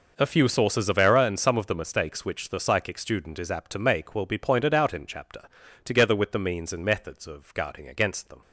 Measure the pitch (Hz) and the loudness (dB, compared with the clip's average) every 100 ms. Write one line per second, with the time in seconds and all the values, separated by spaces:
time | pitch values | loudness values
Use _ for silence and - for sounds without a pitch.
0 | _ - 139 165 131 - 107 - 98 98 | _ -2 2 4 4 4 2 2 0 4
1 | 95 123 120 98 131 120 101 85 80 104 | 6 6 4 2 0 0 -2 -6 -4 -4
2 | 80 - 95 87 - 87 - 98 - - | -4 -6 -8 -8 -8 -6 0 0 -2 -12
3 | - 107 78 80 87 85 _ 98 120 90 | -4 -4 -4 -10 -6 -8 _ -2 0 0
4 | - 107 92 107 - 127 147 151 147 85 | -4 -8 -6 -6 0 0 2 0 0 -4
5 | 71 - - - - _ - - - 120 | -12 -16 -16 -20 -20 _ -20 -20 -2 4
6 | 113 104 101 107 95 87 82 85 92 104 | 4 4 0 -2 -2 -4 -6 -4 -2 -2
7 | - 71 - 73 _ - 76 69 69 71 | -4 -16 -16 -16 _ -8 -8 -10 -16 -2
8 | 104 - - 64 _ | -2 -2 -14 -20 _